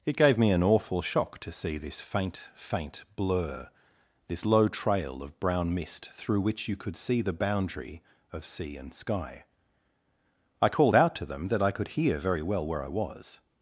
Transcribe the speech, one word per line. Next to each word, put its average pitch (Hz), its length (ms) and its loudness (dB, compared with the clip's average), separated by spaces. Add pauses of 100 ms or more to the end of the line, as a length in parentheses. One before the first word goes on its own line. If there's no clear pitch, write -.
'"It 151 140 -2
gave 143 200 8
me 113 140 6
an 87 120 6
awful 95 380 4
shock - 380 -2
to - 120 -10
see 80 260 -6
this 76 240 -8
faint, - 540 -4
faint - 480 -6 (120)
blur, 87 540 -2 (580)
this - 180 -6
low 110 220 6
trail 82 540 -2
of 71 180 -12
brown 90 340 2
mist - 380 -6
through 104 300 -2
which 110 260 -2
you 104 80 -2
could 95 220 -10
see 120 240 -2
the 95 120 -2
boundary 87 680 -4 (300)
of 80 140 -10
sea 73 320 -8
and 65 160 -12
sky. 78 500 -6 (1200)
I 107 80 6
called 120 260 4
out 160 220 6
to 78 100 -8
them 71 220 -8
that 104 140 0
I 98 80 4
could 101 180 -4
hear 135 300 0
very 82 240 0
well 87 240 -2
where 76 180 -4
I 67 40 -8
was. - 520 -8 (220)